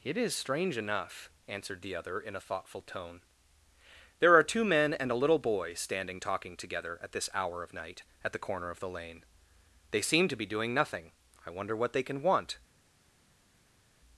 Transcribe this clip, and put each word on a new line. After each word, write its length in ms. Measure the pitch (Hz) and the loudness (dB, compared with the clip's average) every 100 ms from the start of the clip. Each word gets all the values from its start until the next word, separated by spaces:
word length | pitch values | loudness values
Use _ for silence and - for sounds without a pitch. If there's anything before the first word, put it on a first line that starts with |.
"It 140 | 117 190 | -2 0
is 180 | 220 | 0
strange 420 | - - 143 185 120 | -2 -2 0 0 -2
enough," 520 | 104 104 85 - - - - | 0 0 -2 -12 -18 -20 -10
answered 360 | 101 - 92 | -10 -8 -10
the 100 | 98 | -6
other, 260 | 87 87 98 | -6 -4 -6
in 160 | 110 | -6
a 60 | 98 | -10
thoughtful 400 | - 95 - 98 | -6 -8 -6 -14
tone. 400 | - 101 87 87 _ _ _ _ _ _ - - - _ | -10 -10 -10 -14 _ _ _ _ _ _ -20 -20 -20 _
"There 160 | 165 | 10
are 80 | 170 | 10
two 220 | 156 226 | 8 2
men 300 | 214 156 151 | 4 6 4
and 160 | 156 127 | 2 0
a 100 | 120 | 2
little 160 | 143 160 | 4 4
boy 380 | 123 101 85 | 4 0 -2
standing 440 | 87 - 95 92 92 | -6 -4 -4 -4 -6
talking 380 | 104 95 95 85 | -2 -4 -4 -12
together 400 | 92 87 85 85 | -6 -6 -6 -10
at 80 | - | -8
this 180 | 104 - | -6 -2
hour 260 | 101 92 87 | -2 -2 -4
of 120 | 85 | -8
night, 280 | 92 82 90 - _ | -10 -12 -14 -20 _
at 100 | - | -8
the 60 | - | -6
corner 320 | - 92 87 | -6 -6 -6
of 80 | 87 | -6
the 100 | 95 | -8
lane. 360 | 90 82 85 - - _ - - _ _ | -8 -12 -16 -20 -20 _ -20 -20 _ _
They 100 | - | 0
seem 260 | - 160 185 | 4 4 4
to 60 | |
be 120 | 120 101 | 0 -4
doing 260 | 107 113 | -2 0
nothing. 380 | 123 151 95 80 _ _ - | 0 0 -4 -10 _ _ -18
I 60 | 82 | -12
wonder 240 | 87 101 | -8 -6
what 180 | 110 120 | -2 0
they 80 | 131 | 0
can 220 | 131 139 | -2 -2
want?" 340 | 160 156 87 - - _ _ _ _ _ _ _ _ _ _ _ _ _ - | 2 0 0 -14 -16 _ _ _ _ _ _ _ _ _ _ _ _ _ -20